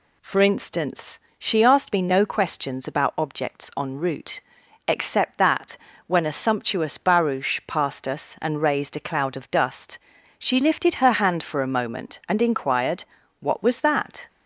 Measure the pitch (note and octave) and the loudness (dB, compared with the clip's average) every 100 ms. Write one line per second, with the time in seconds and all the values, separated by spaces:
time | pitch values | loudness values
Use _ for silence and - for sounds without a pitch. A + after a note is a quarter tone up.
0 | _ _ - G3 G3 G3+ - F3 D3 - | _ _ -2 4 4 2 -2 -2 -2 -4
1 | - - _ _ - A3 A#3 C#4 - G3 | -4 -6 _ _ 0 4 6 4 2 -2
2 | F3+ F#3 G#3+ - F#3 - C#3+ C3 C3+ D3 | 2 2 2 0 -2 -2 -4 -6 -4 0
3 | C#3 - D3 - B2+ _ - - C#3 C3+ | -2 0 -4 -4 -8 _ -8 -6 -6 -2
4 | F3 D3+ - - _ _ _ _ - - | -4 -4 -8 -14 _ _ _ _ -4 0
5 | - G#3+ - - F#3 C3+ - - - - | 0 0 0 2 2 2 -4 -14 -16 -20
6 | - F3 D#3 - A3+ G#3+ - F#3 D#3 - | 0 2 2 0 0 0 -2 -2 -2 0
7 | - F3 D#3 C3+ - - - D#3 C#3 - | 2 4 4 -2 -4 -6 -4 -2 0 -2
8 | - D3 - - D#3+ D3+ D3+ C#3+ C#3+ D3 | -6 -4 -6 -6 -4 0 0 0 -4 -6
9 | - D#3 C3+ C3 - E3+ C3 - - - | -4 -2 -2 -4 -2 0 0 -2 -6 -8
10 | _ _ _ _ - B3+ C#4+ D#4 F4 - | _ _ _ _ 0 2 2 2 0 4
11 | B3+ A3 G3 F3 - D3 C3 B2+ A#2+ A2 | 2 4 0 0 -4 -2 0 0 -2 -6
12 | A2+ - - G#3+ A#3 A3+ C#3+ B2 C3 F#3 | -10 -14 -4 0 2 0 0 0 0 -4
13 | - _ _ _ C#3+ - A#3 A#3+ D4+ C#4+ | -8 _ _ _ -4 0 0 2 0 0
14 | - - - _ | -4 -12 -18 _